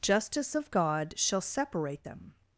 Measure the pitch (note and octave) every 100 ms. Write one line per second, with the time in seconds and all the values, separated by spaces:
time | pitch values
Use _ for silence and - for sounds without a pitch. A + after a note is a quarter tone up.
0 | - G3+ - D4 C#4 D4+ D4 F#3+ D#3+ D3+
1 | D#3 - - F#3+ - - C#4+ F3 D3 D3
2 | D#3+ - - - _